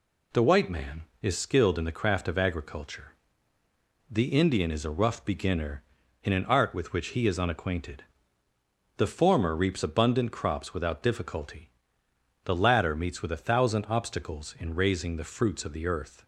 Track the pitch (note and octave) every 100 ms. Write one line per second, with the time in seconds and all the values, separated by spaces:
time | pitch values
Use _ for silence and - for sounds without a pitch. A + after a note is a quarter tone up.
0 | _ _ _ B2 A#2 F#3+ C#3+ E2+ C#2 D#2
1 | - _ G#2 - - C#3 G#2 E2 D#2+ -
2 | G#2+ G2 - F2 F#2+ E2 - - D2 -
3 | - _ _ _ _ _ _ _ _ _
4 | _ G#2+ C3 C#3 E3+ A#2 E2 D#2 D#2 D#2
5 | A2+ - - F2 F#2+ F2 D2+ D2 _ _
6 | _ _ - F#2+ F#2 C3+ A#2 - - F2
7 | - B2 A2+ F2 F2 E2+ F#2+ F2+ - C#2+
8 | - _ _ _ _ _ _ _ _ -
9 | G2+ - F3 F3 F2 D#2+ F#2+ F2+ - A2
10 | A#2 B2 A#2 - G2 D2 - F2+ E2 D#2+
11 | - - - E2 D2+ D#2+ - _ _ _
12 | _ _ _ _ - F2 G#2+ B2 E2+ D2+
13 | F2 - F2 E2 - A#2 B2+ G#2+ G2+ A2+
14 | - G2 - D#2 D2+ - E2 D#2+ G2 F2+
15 | F2 D#2+ C#2+ - A2+ E2 D#2+ D#2 F2 E2
16 | C2 -